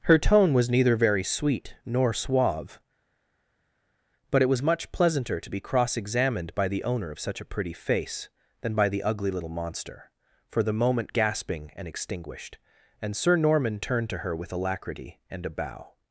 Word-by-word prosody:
Her 165 - +9
tone 190 0 +6
was 125 -2 +4
neither 125 -1 +5
very 105 -4 +3
sweet 140 +4 -1
nor 125 -1 +1
suave; 130 -1 0 1.5
but 135 -1 +5
it 130 - +4
was 130 -2 +2
much 165 +3 0
pleasanter 150 - +1
to - - -12
be 100 - -4
cross 125 +3 +1
examined 115 -4 0
by 100 -2 0
the 100 0 -3
owner 115 -9 -2
of 75 - -12
such - - -5
a - - -10
pretty 90 -5 -5
face - - -3 0.3
than 115 -2 -3
by 105 -1 +4
the 100 0 -3
ugly 105 -2 -1
little 90 -3 -5
monster, 85 0 -7 0.4
for 115 - 0
the 110 0 -1
moment 120 -1 +1
gasping 95 - -1
and - - -9
extinguished; 85 -3 -8 0.4
and 105 -1 -4
Sir 175 +8 +5
Norman 155 -10 +3
turned 115 0 -2
to 95 - -4
her 85 -1 -4
with 85 +1 -9
alacrity, 95 -5 -5
and 90 -2 -8
a - - -7
bow. - - -8
110 Hz, 180 wpm, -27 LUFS, 95-130 Hz, 1.5 s, Her